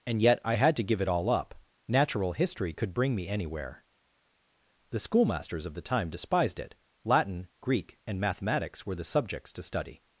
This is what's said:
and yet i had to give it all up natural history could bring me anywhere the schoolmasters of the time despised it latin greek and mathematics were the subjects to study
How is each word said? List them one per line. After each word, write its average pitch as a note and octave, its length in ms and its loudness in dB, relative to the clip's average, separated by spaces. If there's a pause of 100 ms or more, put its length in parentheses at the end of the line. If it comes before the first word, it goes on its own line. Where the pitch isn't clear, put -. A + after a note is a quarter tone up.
and A#2 160 0
yet A#2 220 8
i A2+ 120 0
had C#3 220 4
to A#2 60 0
give G2 180 2
it F#2+ 60 2
all F2+ 220 0
up - 260 -2 (320)
natural A2 460 2
history F#2+ 400 -2
could F#2+ 200 -4
bring B2+ 220 0
me F2+ 120 -4
anywhere D#2 580 -6 (1040)
the A2+ 100 -4
schoolmasters F2+ 680 2
of E2 80 -6
the E2 80 -8
time G2 280 -2
despised G#2+ 500 0
it - 160 -10 (280)
latin G#2 440 0 (140)
greek - 440 -2
and G2 140 -4
mathematics G2+ 680 -2
were F#2+ 100 -4
the F2 80 -6
subjects - 500 -2
to - 100 -8
study - 380 -6 (180)